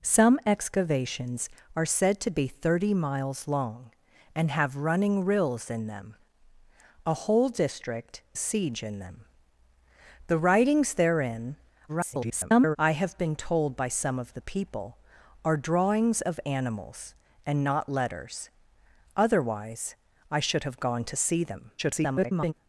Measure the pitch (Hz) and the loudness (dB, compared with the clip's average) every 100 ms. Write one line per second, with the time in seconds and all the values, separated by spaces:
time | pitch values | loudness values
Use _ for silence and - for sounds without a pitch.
0 | - - 226 269 208 202 - 196 175 139 | 2 6 8 6 4 0 0 -2 0 0
1 | 127 - 123 123 - - - - 160 - | -2 -6 -6 -6 -8 -12 -10 -4 -2 2
2 | 190 202 233 156 135 - 165 170 208 196 | 2 2 -2 -2 -2 -2 0 2 2 0
3 | 147 139 135 131 - 143 123 113 123 _ | 0 -2 -4 -6 -2 -2 -2 -6 -18 _
4 | _ _ _ 160 165 147 143 139 156 170 | _ _ _ -2 0 2 0 0 0 2
5 | 202 196 185 202 156 120 - 113 110 104 | 2 2 2 2 2 -2 -6 -6 -6 -10
6 | 101 - _ _ - - - _ - - | -14 -20 _ _ -20 -20 -20 _ -20 -6
7 | - 156 - 220 262 233 147 - - 117 | -4 -2 2 4 4 2 -2 -2 -8 -8
8 | - - _ - - 214 165 113 110 101 | -8 -20 _ -8 -4 -2 -2 -4 -8 -10
9 | 92 92 104 _ _ _ _ _ _ _ | -12 -16 -20 _ _ _ _ _ _ _
10 | - - - 165 175 196 254 302 277 - | -20 -20 -2 2 4 4 6 4 2 2
11 | 170 165 127 113 120 147 _ _ - 160 | 2 4 0 -4 -8 -10 _ _ -8 -6
12 | 175 - 117 - - 226 160 151 156 151 | -4 -4 -4 -6 4 6 6 4 2 2
13 | 185 - 165 151 - 165 147 123 127 - | -2 -2 -4 -2 0 0 0 -2 -4 -2
14 | 143 127 120 127 - 196 196 107 98 - | -2 -4 -6 -10 -6 -6 -4 -6 -10 -14
15 | - - - - 160 156 151 175 190 214 | -20 -20 -20 -4 0 0 0 2 2 2
16 | 233 220 - 160 143 135 127 107 - - | 2 0 -2 -4 -4 -2 -2 -4 -8 -16
17 | - - _ _ - 147 143 143 - 135 | -18 -20 _ _ -2 0 0 -2 -2 -2
18 | 123 87 - - - _ _ _ _ _ | -2 -6 -12 -14 -16 _ _ _ _ _
19 | _ - 226 214 120 104 107 117 - - | _ 0 2 4 2 -4 -6 -10 -12 -12
20 | _ _ _ 147 - 160 139 123 127 120 | _ _ _ -2 0 -2 -2 -4 -2 -2
21 | 117 - - 170 170 101 123 - 151 - | -4 -4 0 0 -2 -6 -12 -4 -4 0
22 | 151 131 - 180 147 - | 0 0 0 0 -2 -4